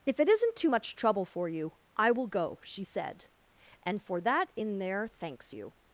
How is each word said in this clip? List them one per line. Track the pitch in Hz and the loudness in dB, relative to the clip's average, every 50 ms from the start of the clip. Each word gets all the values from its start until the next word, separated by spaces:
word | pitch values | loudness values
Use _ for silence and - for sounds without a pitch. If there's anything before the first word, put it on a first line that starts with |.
| _ | _
"If | 277 254 - | 0 2 4
it | 302 | 6
isn't | 349 440 427 466 466 453 | 6 6 6 4 0 0
too | - - | 2 2
much | 311 254 226 - - - | 2 2 2 0 -4 -6
trouble | - - 220 208 202 185 | 2 2 2 2 2 -2
for | - - 175 175 165 | -4 -4 -4 -4 -2
you, | 165 160 156 160 - _ _ _ _ | -2 -4 -6 -6 -8 _ _ _ _
I | - 214 233 | 2 4 4
will | 240 247 262 | 4 4 0
go," | 202 - 196 170 - - - | 0 0 0 0 0 -4 -8
she | - - - - | -12 -12 -10 -8
said. | 190 - - 190 156 139 - 165 - - _ _ _ _ _ _ - - - _ | -8 -6 -6 -6 -6 -6 -10 -14 -20 -20 _ _ _ _ _ _ -20 -20 -20 _
"And | _ - 214 202 | _ -4 -4 -4
for | - - 185 175 | -4 -4 -4 0
that | 175 233 269 330 370 - _ | 0 2 2 2 0 -2 _
in | - 214 214 202 196 | -6 -4 -4 -4 -4
there | 190 185 190 202 220 | -4 -4 -2 -4 -4
thanks | 220 - _ 175 160 131 - - - | -6 -8 _ -10 -10 -8 -10 -10 -10
you!" | - 107 101 90 _ _ _ _ | -10 -10 -12 -14 _ _ _ _